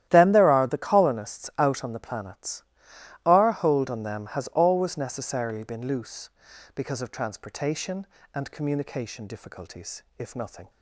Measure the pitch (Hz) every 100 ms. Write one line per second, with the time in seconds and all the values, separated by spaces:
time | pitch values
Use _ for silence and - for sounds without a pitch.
0 | _ 175 180 208 180 135 131 147 - 202
1 | 170 117 107 - - - 143 135 123 113
2 | - 117 98 95 - - _ _ _ -
3 | - - 170 180 220 - 160 143 131 117
4 | 107 104 104 147 - - 175 185 180 160
5 | 131 - - 131 117 110 110 113 127 131
6 | 113 - - _ - - - - 135 123
7 | 123 - 117 - - - 143 156 - 190
8 | 190 _ _ 143 139 - 147 143 139 139
9 | 113 - 104 110 98 - 85 90 87 -
10 | _ - 120 127 107 - 85 _